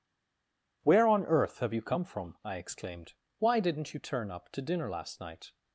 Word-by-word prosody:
"Where 230 +1 +8
on 210 -4 +5
earth 160 -3 +2
have 120 -3 -2
you 115 -1 -2
come 175 +9 -1
from?" 95 - -9
I - - -6
exclaimed. 85 -2 -10 0.3
"Why 230 +1 +4
didn't 155 -6 -2
you 150 - -8
turn 115 -7 -4
up 90 0 -12
to 135 - -5
dinner 170 +2 -2
last - - -8
night?" 85 -2 -12
140 Hz, 190 wpm, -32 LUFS, -, 0.3 s, Where